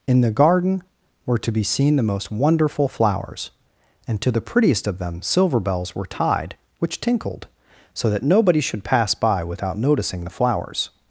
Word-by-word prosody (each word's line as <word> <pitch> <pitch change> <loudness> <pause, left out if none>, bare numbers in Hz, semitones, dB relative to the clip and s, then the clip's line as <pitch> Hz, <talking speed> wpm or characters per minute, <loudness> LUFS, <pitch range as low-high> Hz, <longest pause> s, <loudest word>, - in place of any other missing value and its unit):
In 125 -1 +5
the 120 -2 +2
garden 180 - +3 0.4
were 120 -1 +1
to 115 - -3
be 110 -1 0
seen 140 +8 +2
the 135 - +2
most 100 -1 -3
wonderful 150 +4 +2
flowers, 110 -6 -2 0.6
and 110 -3 -2
to 130 - +1
the 115 -1 -1
prettiest 220 - +2
of 100 -3 -2
them 85 -2 -7
silver 180 - +2
bells 90 -3 -4
were - - -6
tied, - - -2 0.2
which 165 -1 -3
tinkled, 240 -1 -3 0.5
so 115 - -1
that 105 +1 -2
nobody 175 0 +4
should 105 -8 -3
pass 105 -1 +2
by 105 -6 0
without 90 +3 -5
noticing 120 -8 0
the 85 - -9
flowers. 125 +2 -1
120 Hz, 180 wpm, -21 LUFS, 100-150 Hz, 0.6 s, In